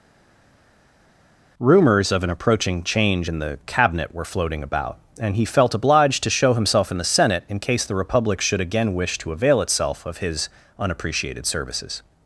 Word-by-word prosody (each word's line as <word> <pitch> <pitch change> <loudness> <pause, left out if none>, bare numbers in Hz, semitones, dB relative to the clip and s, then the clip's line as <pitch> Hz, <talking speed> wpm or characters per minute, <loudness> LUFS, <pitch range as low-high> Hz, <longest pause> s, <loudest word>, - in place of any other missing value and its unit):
Rumors 120 - +5
of 95 -1 0
an 95 - -2
approaching 90 -1 0
change 95 -3 0
in 80 -1 -5
the 75 -2 -7
cabinet 85 -2 +1
were - - -8
floating 80 -3 -5
about, 70 - -5 0.2
and 105 -3 -3
he 115 - +1
felt 115 +3 +2
obliged 140 +4 +4
to 115 - -1
show 130 +1 +3
himself 105 -4 +2
in 90 - -5
the 85 - -6
senate - - +3
in 100 0 -6
case 120 +1 -1
the 105 - -6
Republic 105 0 -1
should 100 -2 +1
again 105 +3 -1
wish 90 0 -3
to 80 - -9
avail 80 - +3
itself - - -1
of 85 -1 -9
his 80 -4 -4 0.3
unappreciated - - -4
services. - - -4
95 Hz, 170 wpm, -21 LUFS, 85-115 Hz, 0.3 s, Rumors